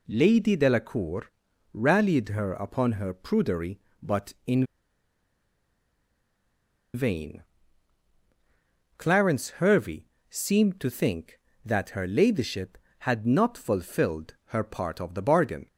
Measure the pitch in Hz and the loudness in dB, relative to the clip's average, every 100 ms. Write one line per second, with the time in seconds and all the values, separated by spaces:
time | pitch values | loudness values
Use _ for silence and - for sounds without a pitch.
0 | - 110 175 226 214 185 139 117 - 123 | -4 2 4 6 4 4 4 2 0 -6
1 | 82 92 - _ _ _ _ - 127 196 | -4 -6 -10 _ _ _ _ -2 2 4
2 | 202 151 104 104 98 92 101 - 123 101 | 4 2 0 -4 -4 -4 -6 0 0 0
3 | 98 87 - 220 156 87 87 101 _ _ | -6 -8 -2 -2 0 -2 -4 -8 _ _
4 | - 101 - - - 127 131 _ _ _ | -4 -4 -4 -14 -2 0 0 _ _ _
5 | _ _ _ _ _ _ _ _ _ _ | _ _ _ _ _ _ _ _ _ _
6 | _ _ _ _ _ _ _ _ _ 120 | _ _ _ _ _ _ _ _ _ -4
7 | 127 82 76 - _ _ _ _ _ _ | -2 -2 -6 -14 _ _ _ _ _ _
8 | _ _ _ _ _ _ _ _ _ - | _ _ _ _ _ _ _ _ _ -6
9 | 160 190 196 135 - - 180 196 101 78 | 0 2 4 0 -4 0 2 2 0 -12
10 | _ _ _ - - 202 214 - 127 - | _ _ _ -10 0 4 4 0 -6 0
11 | 147 85 - _ _ _ 107 104 95 98 | -2 -2 -10 _ _ _ -2 -2 -2 -6
12 | 92 110 226 185 107 98 92 - _ _ | -2 2 2 2 -4 -6 -10 -14 _ _
13 | - 117 113 147 240 - - 98 85 - | -4 -2 2 2 2 -2 -2 -2 -2 -2
14 | 117 80 80 _ _ 110 107 - 87 - | -2 -2 -12 _ _ -4 -4 -6 -6 -6
15 | 87 90 101 170 143 73 - | -8 -4 2 2 2 -6 -12